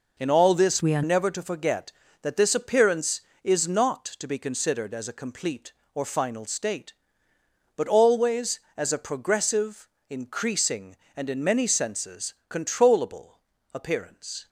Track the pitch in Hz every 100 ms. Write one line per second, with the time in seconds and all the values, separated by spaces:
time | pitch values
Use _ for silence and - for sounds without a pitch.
0 | _ _ 131 156 180 175 185 - 160 151
1 | 156 180 190 180 170 170 151 104 - _
2 | _ _ 147 143 202 247 - 254 214 165
3 | 151 - _ _ - 185 160 185 254 -
4 | - - 139 139 139 127 170 120 107 117
5 | 110 120 131 - 180 123 - _ _ 147
6 | 135 156 131 110 107 - 214 175 - _
7 | _ _ _ _ _ _ _ - 151 214
8 | 233 233 240 233 226 - _ - 147 147
9 | - 139 123 214 - 214 214 208 - _
10 | _ 131 120 - 156 - - 117 95 95
11 | _ - 135 131 156 233 240 - 117 101
12 | 95 90 - _ _ 165 151 - 247 214
13 | 127 85 - _ _ _ _ 131 - 143
14 | 85 _ - - -